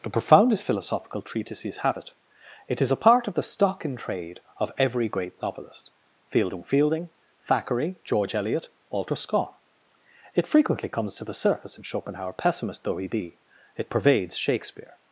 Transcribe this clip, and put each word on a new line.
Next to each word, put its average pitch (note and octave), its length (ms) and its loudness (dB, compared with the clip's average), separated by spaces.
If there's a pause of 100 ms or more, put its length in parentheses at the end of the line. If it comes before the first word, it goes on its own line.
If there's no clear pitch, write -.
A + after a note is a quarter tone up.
The A2+ 60 -4
profoundest F#3+ 540 6
philosophical - 580 -4
treatises G#2 560 -6
have C3 220 -2
it. - 160 -16 (560)
It - 120 0
is B2 100 2
a - 40 4
part A#3+ 320 6
of F#3 60 -6
the C#3 100 0
stock - 400 0
in C3+ 140 -4
trade F2+ 420 -6 (180)
of G#2 200 -2
every A#2+ 320 2
great F#2 320 -4
novelist; - 500 -8 (380)
Fielding F#2 340 0
Fielding, D3+ 460 0 (360)
Thackeray, C3+ 600 0
George G#2 280 0
Eliot, A2 360 -2 (200)
Walter G2+ 260 -2
Scott. - 420 -2 (800)
It F#3+ 100 2
frequently D4 420 2
comes G#2 280 -4
to G#2+ 100 -10
the G#2 80 -8
surface - 420 -2
in G2+ 80 -18
Schopenhauer F#2+ 500 -6
pessimist - 500 -2
though F#2 140 -2
he F#2+ 100 -4
be; F#2 320 -4 (360)
it - 140 -6
pervades G#2 480 2
Shakespeare. - 600 -4 (140)